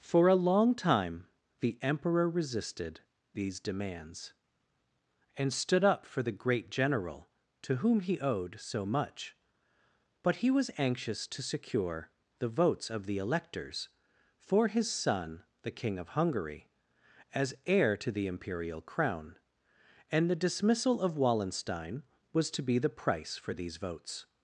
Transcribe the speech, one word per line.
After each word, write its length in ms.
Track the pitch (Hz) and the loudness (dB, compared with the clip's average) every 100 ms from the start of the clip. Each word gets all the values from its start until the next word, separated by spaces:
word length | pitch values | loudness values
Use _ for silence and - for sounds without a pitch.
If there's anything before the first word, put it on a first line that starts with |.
For 260 | - 170 180 | 4 6 8
a 80 | |
long 380 | 190 180 190 233 | 6 6 6 4
time 540 | 247 180 117 87 85 90 _ _ _ | 4 4 4 2 -6 -14 _ _ _
the 180 | 120 123 | -2 0
Emperor 460 | 131 151 170 170 170 | -2 0 0 2 2
resisted 720 | 170 147 113 - - 82 82 _ _ _ | 0 -2 -4 -6 -8 -8 -8 _ _ _
these 260 | 110 98 92 | -4 -4 -4
demands 720 | - 95 101 85 80 87 - _ _ _ _ _ _ _ _ _ _ - | -6 -4 -6 -8 -14 -16 -18 _ _ _ _ _ _ _ _ _ _ -4
and 160 | 139 | -4
stood 320 | - - 185 | -2 2 4
up 220 | 196 170 - | 4 2 -4
for 160 | - | -4
the 100 | 120 | -2
great 380 | 98 127 123 90 | -2 0 0 0
general 580 | - 135 131 87 76 - _ _ _ | 0 2 2 -2 -10 -18 _ _ _
to 140 | - 131 | -4 0
whom 240 | 214 226 | 2 2
he 180 | 180 180 | 2 -2
owed 380 | 139 104 90 107 | 0 -2 -4 -10
so 280 | - 113 98 | -6 -4 0
much; 500 | 135 120 - - _ _ _ _ _ _ _ _ _ | -2 -2 -8 -14 _ _ _ _ _ _ _ _ _
but 140 | 180 - | -2 2
he 140 | 247 | 2
was 200 | 269 262 - | 2 0 0
anxious 480 | 135 127 - 104 - | 0 0 -4 -6 -6
to 140 | - | -8
secure 680 | - 151 - 113 87 82 - _ _ _ | -6 -6 0 0 0 -4 -8 _ _ _
the 100 | 120 | -4
votes 400 | 113 170 104 - | 4 2 2 -4
of 160 | 113 98 | -6 -2
the 120 | 98 | -2
Electors 720 | 98 165 - 90 71 - - _ _ _ _ _ | 0 -2 -4 -10 -8 -10 -12 _ _ _ _ _
for 300 | - 196 226 | 0 2 4
his 220 | 233 220 | 0 -2
son, 540 | - - 101 82 82 _ _ | -2 0 0 -2 -12 _ _
the 80 | 117 | -10
King 260 | - 117 92 | -4 -4 -4
of 100 | 87 | -4
Hungary, 640 | 147 170 120 78 76 _ _ _ _ _ - _ | 0 0 0 -4 -10 _ _ _ _ _ -20 _
as 200 | 135 135 - - | -4 -4 -4 0
heir 320 | 196 123 101 | 4 4 2
to 120 | - | -2
the 160 | 104 98 | -2 -2
imperial 540 | 90 - 87 85 80 | -4 -6 -6 -6 -8
crown, 580 | - - 147 82 78 - _ _ _ _ _ - _ | -8 -2 0 -2 -8 -18 _ _ _ _ _ -20 _
and 200 | 156 170 | 0 2
the 120 | 170 | 2
dismissal 600 | 175 - 208 233 262 240 | 0 2 2 4 2 2
of 160 | 185 156 | 0 4
Wallenstein 840 | 131 113 98 - - 87 82 120 - _ _ | 4 4 0 -4 -6 -6 -6 -10 -12 _ _
was 180 | 160 151 | 0 0
to 100 | - | -4
be 160 | 127 123 | 0 2
the 120 | 147 | 0
price 460 | - - 85 - - | -2 -2 -2 -6 -10
for 160 | - | -8
these 240 | 87 87 82 | -6 -8 -6
votes. 500 | 95 82 - - - _ | -8 -8 -10 -14 -16 _